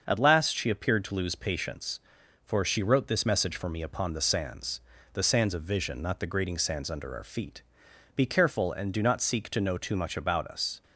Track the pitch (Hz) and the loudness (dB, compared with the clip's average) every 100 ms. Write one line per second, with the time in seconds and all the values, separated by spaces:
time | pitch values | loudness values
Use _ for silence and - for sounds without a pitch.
0 | - 101 139 160 151 - 120 101 - 110 | 0 4 8 6 4 -2 0 0 2 2
1 | - 98 90 - 107 87 - - - - | 2 -2 -2 -2 -2 -2 -4 -8 -10 -10
2 | _ - - _ - 107 92 - 101 123 | _ -20 -20 _ -2 0 2 0 4 2
3 | - 110 113 101 90 - 90 82 80 - | 2 -2 2 0 0 -4 -4 -4 -6 -2
4 | 92 78 - 92 73 - - - - - | -2 0 0 0 -2 -8 -10 -10 -14 -20
5 | - 101 - 123 107 87 80 98 - 65 | -8 -2 2 4 2 0 -2 -2 -2 -4
6 | 85 90 87 95 92 87 - 76 - 76 | -4 -2 -2 -2 -2 -2 -2 -2 -4 -6
7 | 65 62 - - 87 - _ _ - - | -6 -10 -8 -8 -8 -12 _ _ -20 -20
8 | - - 131 - 165 - 90 - 98 107 | -8 -2 2 4 4 4 0 0 -2 2
9 | 110 - - 117 - 113 95 90 - 98 | 2 2 0 -2 -2 -2 0 -2 -2 -2
10 | 82 - 87 85 - - - - _ | -2 -2 0 0 -2 -6 -6 -6 _